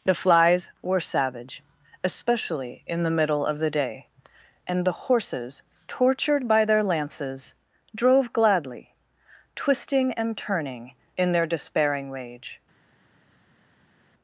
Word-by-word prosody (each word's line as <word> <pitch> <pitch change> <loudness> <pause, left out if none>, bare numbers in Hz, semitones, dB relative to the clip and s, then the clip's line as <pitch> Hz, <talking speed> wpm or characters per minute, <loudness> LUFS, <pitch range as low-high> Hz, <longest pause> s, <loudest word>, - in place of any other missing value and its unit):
The 185 - +2
flies 175 0 +4
were 185 +1 0
savage, 130 -3 -1 0.4
especially 180 - 0
in 170 0 -3
the 165 - 0
middle 155 -2 0
of 150 0 -3
the 160 0 0
day, 145 -4 -4 0.6
and 180 0 -2
the 185 - +1
horses, 170 - 0 0.3
tortured 265 +1 +1
by 220 -1 +4
their 215 0 +3
lances, 145 -7 -1 0.4
drove 255 +3 +3
gladly, 185 - 0 0.6
twisting 270 -2 +1
and 225 -1 -4
turning 135 - -5 0.2
in 180 -1 +1
their 170 -1 +2
despairing 145 -3 0
rage. 125 -2 -12
170 Hz, 115 wpm, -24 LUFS, 140-220 Hz, 0.6 s, flies